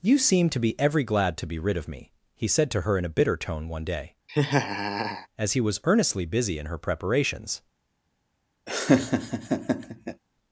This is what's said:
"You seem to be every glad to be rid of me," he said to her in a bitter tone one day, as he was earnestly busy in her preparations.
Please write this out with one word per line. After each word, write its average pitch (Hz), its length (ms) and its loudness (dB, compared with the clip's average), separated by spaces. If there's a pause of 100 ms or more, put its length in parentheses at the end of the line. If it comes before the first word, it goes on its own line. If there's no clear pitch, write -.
"You 233 140 6
seem 180 320 4
to 139 100 0
be 113 200 2
every 147 240 4
glad 101 340 2
to - 80 -8
be 82 140 -4
rid 90 180 0
of 78 100 -6
me," 69 240 -12 (240)
he 110 120 -4
said 151 240 2
to 101 100 0
her 98 160 2
in 87 80 0
a 85 40 -4
bitter 101 280 2
tone 80 320 -6
one 80 160 -6
day, 78 300 -6 (1200)
as 107 140 -2
he 131 80 0
was 107 240 0
earnestly 156 420 2
busy 98 320 -2
in 76 80 -6
her 85 120 -6
preparations. 107 840 -2 (3000)